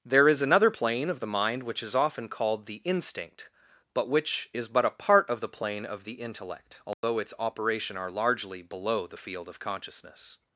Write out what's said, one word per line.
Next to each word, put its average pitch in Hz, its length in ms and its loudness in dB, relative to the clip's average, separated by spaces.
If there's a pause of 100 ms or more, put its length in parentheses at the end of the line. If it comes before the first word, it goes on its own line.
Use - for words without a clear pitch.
There 135 240 6
is 147 140 6
another 185 300 6
plane 123 400 0
of 156 100 -4
the 117 80 -4
mind 110 380 0
which 117 180 -6
is 107 120 -8
often 131 340 0
called 110 380 -2
the 107 180 -12
"Instinct," 165 640 -6 (440)
but 117 160 0
which 151 440 0
is 117 160 -6
but 120 160 4
a 110 60 4
part - 380 4
of 117 120 -2
the 110 80 -4
plane 104 360 -6
of 101 200 -10
the 113 160 -12
Intellect, 104 680 -10
although 113 320 -2
its 101 200 -4
operation 110 580 -2
are 92 140 -4
largely 101 520 0
below 95 440 -2
the 85 100 -14
field 90 340 -10
of 87 100 -16
consciousness. - 760 -10 (180)